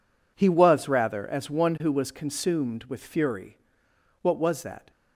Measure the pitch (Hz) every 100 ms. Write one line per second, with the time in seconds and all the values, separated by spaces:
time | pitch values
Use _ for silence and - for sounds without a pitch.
0 | _ _ _ _ 196 170 175 147 - 135
1 | 110 101 - 143 - 147 170 160 156 139
2 | 131 - 147 - 185 165 127 113 127 131
3 | - 165 147 101 95 _ _ _ _ _
4 | _ _ 180 160 165 165 98 - _ _
5 | _